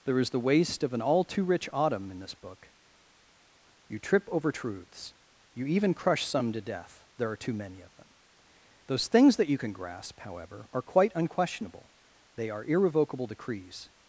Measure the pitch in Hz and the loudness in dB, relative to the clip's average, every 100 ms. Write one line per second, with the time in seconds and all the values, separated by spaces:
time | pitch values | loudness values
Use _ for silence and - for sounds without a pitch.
0 | - 127 123 127 123 147 170 - 139 120 | 0 0 2 0 4 4 4 0 -2 0
1 | 117 170 180 - 185 180 - 131 156 107 | 2 2 2 -2 0 0 0 0 0 0
2 | 98 92 95 - 92 92 - _ _ _ | -6 -10 -12 -14 -16 -18 -20 _ _ _
3 | _ _ _ _ _ _ _ _ _ 107 | _ _ _ _ _ _ _ _ _ -12
4 | - 196 - 170 151 - 123 95 - - | 0 0 0 -2 -2 -4 -8 -8 -14 -16
5 | - - _ _ _ 117 135 185 202 165 | -18 -18 _ _ _ -8 -2 2 2 0
6 | 185 156 - 139 117 110 107 92 - - | 0 0 0 -2 -2 -4 -8 -10 -12 -20
7 | - - 113 107 - 107 98 92 87 - | -20 -6 -6 -4 -6 -6 -8 -14 -20 -20
8 | - _ _ _ _ _ _ _ - 131 | -20 _ _ _ _ _ _ _ -4 -4
9 | - 226 277 226 160 139 110 98 90 90 | 4 8 8 8 2 2 -2 -6 -10 -10
10 | - - 104 87 80 104 104 127 - 185 | -14 -14 -12 -12 -12 -16 -8 -8 2 4
11 | 202 165 165 - 180 - 95 - - _ | 4 2 -2 0 -2 -4 -10 -12 -20 _
12 | _ _ _ - 110 107 117 165 190 156 | _ _ _ -8 -6 -6 0 2 4 4
13 | 147 131 120 107 - 107 90 - - _ | 0 -2 -8 -8 -8 -8 -8 -18 -18 _